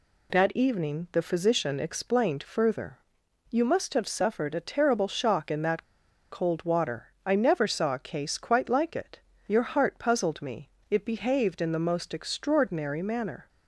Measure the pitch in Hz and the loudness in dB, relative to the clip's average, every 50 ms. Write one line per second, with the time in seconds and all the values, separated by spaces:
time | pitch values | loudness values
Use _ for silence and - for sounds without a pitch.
0 | _ _ _ _ _ _ - 185 190 202 - - 254 269 240 185 160 147 147 156 | _ _ _ _ _ _ 4 4 4 4 4 2 2 2 2 0 -2 -2 -2 -4
1 | 175 - - 170 165 - 185 175 175 214 240 - - 143 139 135 143 165 - - | -6 -2 -2 -2 0 0 -2 2 2 2 2 2 0 -2 -2 -2 -4 -4 -6 -10
2 | - _ 240 247 233 180 143 139 - - - - 226 226 208 - 101 - - _ | -4 _ 0 2 2 2 -2 -4 -8 -6 -2 0 2 2 0 -2 -8 -8 -12 _
3 | _ _ _ _ _ _ _ _ _ _ - 233 240 240 330 381 - - - 262 | _ _ _ _ _ _ _ _ _ _ 0 0 2 2 2 0 0 -2 -2 -2
4 | - - - - 185 226 - - 156 147 156 170 - - - 285 294 294 247 208 | -2 -2 -2 -2 -2 -2 0 -4 -6 -4 -4 -6 -8 -4 0 2 2 2 4 2
5 | 196 196 - - - 226 202 156 151 - 151 151 156 165 165 165 _ _ _ _ | 0 -2 -2 -2 0 2 0 0 0 -2 -4 -2 0 -2 -2 -4 _ _ _ _
6 | _ _ _ _ _ _ - - 185 175 170 160 - 170 165 170 160 123 120 117 | _ _ _ _ _ _ -6 -2 0 0 0 -2 -2 0 0 0 0 -2 -4 -8
7 | - - _ _ _ 190 196 202 220 277 359 - 226 - - - 170 143 131 131 | -12 -20 _ _ _ 0 2 4 4 4 4 4 2 0 0 0 0 0 0 -4
8 | _ - - 151 143 139 - - - - 233 247 262 - 233 269 330 330 - - | _ -8 -6 -6 -4 -4 -6 -8 0 2 2 2 4 2 2 0 0 0 -4 -10
9 | - _ - - _ _ _ _ _ - 202 226 240 - - 294 269 - _ _ | -10 _ -20 -20 _ _ _ _ _ 0 2 2 2 2 2 2 2 2 _ _
10 | - 240 233 233 - 165 151 - 143 135 113 110 143 _ _ _ _ _ 202 214 | 0 0 2 2 0 -2 -2 -4 -8 -10 -10 -10 -14 _ _ _ _ _ 0 0
11 | 208 - 226 208 - 254 269 285 233 190 165 - 170 165 160 160 165 170 175 175 | 0 -2 -6 -4 0 0 2 2 2 0 0 -2 -2 0 0 0 0 0 0 -2
12 | - _ - 156 - - - - - 285 302 311 262 196 175 160 147 143 143 156 | -4 _ -10 -10 -6 -8 -8 -6 0 2 4 4 4 2 0 -4 -4 -4 -4 -4
13 | 185 208 226 240 226 180 123 - - _ _ _ _ | -4 -4 -4 -4 -4 -6 -6 -10 -16 _ _ _ _